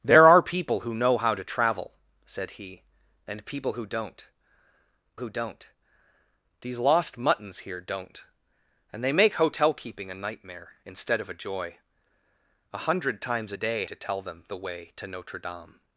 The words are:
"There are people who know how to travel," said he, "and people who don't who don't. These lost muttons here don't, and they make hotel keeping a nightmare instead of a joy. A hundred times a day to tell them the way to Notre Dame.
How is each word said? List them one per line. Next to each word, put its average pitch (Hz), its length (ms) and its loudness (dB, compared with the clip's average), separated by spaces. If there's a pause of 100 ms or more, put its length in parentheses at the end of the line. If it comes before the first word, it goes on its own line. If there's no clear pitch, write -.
"There 160 240 10
are 170 140 12
people 160 380 -2
who 117 160 -4
know 123 240 4
how 113 160 2
to 95 80 -8
travel," 113 500 0 (320)
said - 260 -8
he, 92 320 -14 (440)
"and - 180 -10
people 135 280 -6
who 117 120 -6
don't 107 420 -8 (920)
who 123 120 -8
don't. 113 400 -8 (920)
These 123 160 -8
lost 147 400 2
muttons 120 420 -2
here 90 200 -10
don't, 92 440 -10 (680)
and 117 120 -8
they 135 100 0
make 202 220 4
hotel 156 380 2
keeping 101 380 -12
a 92 40 -10
nightmare 92 580 -12 (100)
instead 107 380 -4
of 95 80 -8
a 92 40 -10
joy. 92 440 -8 (960)
A 98 60 -8
hundred 139 420 -2
times 113 320 -4
a 101 40 -6
day 107 300 -2
to 92 120 -8
tell 98 260 -6
them 87 260 -12
the 98 100 -8
way 87 380 -4
to - 100 -10
Notre 92 340 -10
Dame. 87 420 -12 (160)